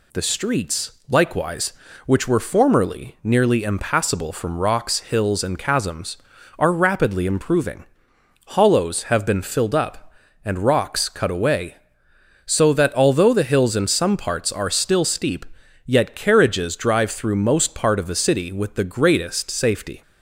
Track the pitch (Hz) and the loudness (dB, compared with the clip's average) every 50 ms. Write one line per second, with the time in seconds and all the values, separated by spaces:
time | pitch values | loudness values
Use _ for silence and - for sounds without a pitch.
0 | _ _ - - - - - - - 226 247 143 95 - - - - - - _ | _ _ -8 -6 -4 -4 -4 -4 -4 -2 -2 -4 -2 -4 -6 -6 -6 -10 -14 _
1 | _ - 131 151 175 - - 92 80 80 85 76 - - - _ - - - - | _ 0 2 2 2 2 -2 -8 -6 -6 -8 -8 -8 -8 -8 _ -20 -20 -20 -14
2 | - - 131 123 - 127 123 113 - - - 196 262 294 208 127 92 90 76 - | 0 0 2 2 2 0 0 0 0 0 2 4 4 6 4 4 2 0 -4 -12
3 | - 120 - _ - 107 120 123 127 120 120 117 104 104 101 92 - - - 160 | -14 -16 -18 _ -2 0 2 2 2 2 0 0 0 -2 -4 -4 -4 -2 -2 -2
4 | 160 - - 90 82 78 - - - 87 85 85 92 104 113 117 - - - - | -2 -2 -4 -4 -6 -10 -10 -8 -8 -8 -4 -2 0 0 0 -2 -2 -4 -6 -6
5 | - - 120 113 107 104 104 95 - 92 92 - - - 143 139 101 90 82 78 | -6 -2 -2 0 0 0 -2 -2 -4 -6 -6 -6 -2 -2 -2 0 -2 -4 -8 -8
6 | 85 - - - _ _ _ - - - - - 147 170 180 165 185 185 196 - | -12 -14 -14 -16 _ _ _ -20 -20 -20 -4 0 0 0 2 2 0 0 2 0
7 | 156 110 98 92 90 92 98 95 - - 175 175 139 92 64 - - _ _ _ | 0 0 0 -2 0 0 -2 -2 -2 0 0 0 0 -2 -8 -12 -18 _ _ _
8 | _ _ _ _ _ _ _ _ _ - - 185 208 214 170 110 87 85 85 - | _ _ _ _ _ _ _ _ _ -6 2 4 4 6 6 4 2 0 -6 -8
9 | - - 120 113 101 110 104 95 90 - - 143 117 107 127 156 127 - - - | -2 0 0 0 2 0 -2 -2 -2 -4 -2 -2 0 0 0 -2 -2 -2 -8 -16
10 | - - _ - _ _ _ _ _ 104 95 90 98 123 151 135 98 - - - | -20 -20 _ -20 _ _ _ _ _ -6 -4 0 2 2 2 2 0 -2 -4 -6
11 | - - _ - 107 90 90 87 107 147 147 92 90 82 - _ _ _ _ _ | -6 -6 _ -4 -4 -4 -2 0 0 0 0 -2 -4 -8 -14 _ _ _ _ _
12 | _ _ _ _ _ _ _ _ _ - - - 156 156 143 147 143 135 - 123 | _ _ _ _ _ _ _ _ _ -6 2 4 4 4 6 4 2 2 4 4
13 | 135 139 135 147 185 233 254 208 151 120 143 139 127 117 107 107 98 95 - - | 4 4 6 6 4 4 4 2 2 2 4 4 4 4 2 0 0 0 0 0
14 | 170 190 202 185 - - 87 82 - - - - 101 92 - - - - 190 185 | 2 0 0 0 -2 -4 -6 -4 -6 -8 -6 -4 -4 -2 -2 -4 0 0 0 2
15 | 160 - - - - 143 90 - - - - - _ _ _ _ _ - 123 123 | 2 0 -2 -4 -4 -4 -4 -6 -10 -14 -18 -20 _ _ _ _ _ 2 2 2
16 | 110 - - - - 202 220 226 170 120 98 95 87 85 - - - 117 110 113 | 2 2 -6 -4 0 4 6 6 6 4 2 -2 -4 -4 -6 -2 0 0 2 2
17 | 113 104 - - - 110 104 101 101 113 143 165 - - - - - 113 107 95 | 0 -2 -4 -4 -2 0 0 2 2 2 2 2 0 -2 -4 -2 0 0 0 0
18 | 87 87 87 - - - 160 104 87 87 95 98 104 104 - - 101 90 - 123 | -2 -4 -4 -2 0 0 0 0 -2 -6 -6 -6 -6 -4 -2 -4 -4 -4 -2 2
19 | 139 180 165 95 82 85 - - - - - - - 117 101 - - - 64 - | 2 4 4 2 0 -4 -8 -8 -8 -6 -6 -2 0 0 0 -2 -6 -14 -16 -16
20 | _ _ _ _ | _ _ _ _